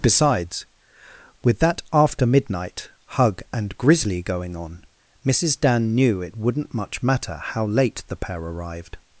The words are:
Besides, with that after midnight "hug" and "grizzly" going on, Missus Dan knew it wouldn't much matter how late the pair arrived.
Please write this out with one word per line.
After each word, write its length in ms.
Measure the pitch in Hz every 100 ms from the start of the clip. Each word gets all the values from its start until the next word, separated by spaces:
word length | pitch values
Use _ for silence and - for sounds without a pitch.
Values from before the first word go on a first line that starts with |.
Besides, 640 | 117 - 151 107 82 - - _ _ _ - - - _
with 160 | 123 113
that 240 | 165 - -
after 320 | 151 151 -
midnight 640 | 120 135 - 92 90 - - _
"hug" 380 | _ - 120 92 -
and 240 | 120 101 -
"grizzly" 460 | 123 165 107 90
going 320 | 87 90 90
on, 300 | 87 82 85 - _ _ _
Missus 320 | 135 131 165
Dan 380 | - 135 120 113
knew 300 | 113 131 95
it 120 | 87
wouldn't 380 | 104 110 127 147
much 300 | 113 98 -
matter 320 | 123 131 -
how 320 | 78 - 113 107
late 360 | 113 131 - -
the 80 |
pair 240 | 98 - 87
arrived. 580 | 82 85 85 85 82 - _ _